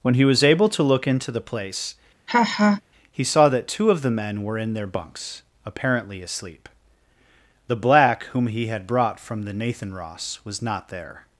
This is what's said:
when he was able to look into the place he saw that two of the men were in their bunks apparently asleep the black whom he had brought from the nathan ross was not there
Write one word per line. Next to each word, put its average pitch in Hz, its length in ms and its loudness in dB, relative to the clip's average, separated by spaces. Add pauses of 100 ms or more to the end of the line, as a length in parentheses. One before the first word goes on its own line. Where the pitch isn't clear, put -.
when 127 140 2
he 135 100 4
was 135 180 4
able 160 260 4
to 180 140 0
look 135 240 2
into 131 240 -2
the 113 100 -6
place - 540 -10 (1160)
he - 120 -4
saw 151 260 6
that 127 180 0
two 214 240 0
of 170 100 2
the 131 100 0
men 104 320 -4
were 107 140 -4
in 110 160 -4
their 107 140 -6
bunks 90 560 -10 (220)
apparently 101 580 -4
asleep - 460 -14 (1000)
the 123 100 0
black 123 560 6
whom 123 140 2
he 113 200 -4
had 107 200 -6
brought 117 320 0
from 107 260 -8
the 101 80 -8
nathan 107 400 -6
ross 82 500 -12
was 104 200 -10
not 110 260 -6
there 87 340 -14 (160)